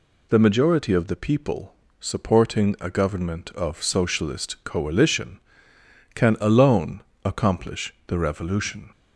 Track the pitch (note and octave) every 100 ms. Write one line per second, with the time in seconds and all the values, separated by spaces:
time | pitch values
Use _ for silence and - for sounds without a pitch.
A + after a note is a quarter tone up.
0 | _ _ _ A2 A2 G#2 D#3 E3 - F2+
1 | F2+ F2+ - C#3+ - - - _ _ _
2 | - G2 - A2+ A2+ A2 G2+ - F2 -
3 | G2 G2 F2 E2 - - E2+ - - G2
4 | F2+ - D#2 C2 - - - F2+ D2 F2
5 | D#3 - F#2+ F2+ _ _ _ _ _ -
6 | _ - A#2 G#2+ G#2+ A2+ C#3 A2 E2 F#2
7 | _ _ F#2+ - G#2 F#2 - F#2 - _
8 | - F2+ D#2 D2 E2 G2+ - G2+ - _
9 | _